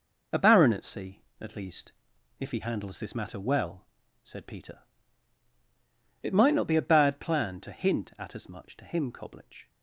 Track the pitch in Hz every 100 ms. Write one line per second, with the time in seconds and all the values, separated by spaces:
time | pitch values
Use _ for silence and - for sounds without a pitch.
0 | _ _ _ 147 202 214 139 101 - 110
1 | 95 95 _ _ 110 - 95 - - _
2 | _ _ _ _ 135 113 113 113 101 92
3 | - 117 101 104 101 139 87 92 _ _
4 | _ _ - 101 - 98 - - _ _
5 | _ _ _ _ _ _ _ _ _ _
6 | _ _ - 190 269 285 180 160 147 156
7 | 143 139 - 160 104 92 - 92 190 143
8 | - - 98 110 - 90 - - 98 170
9 | 131 - - - - - - _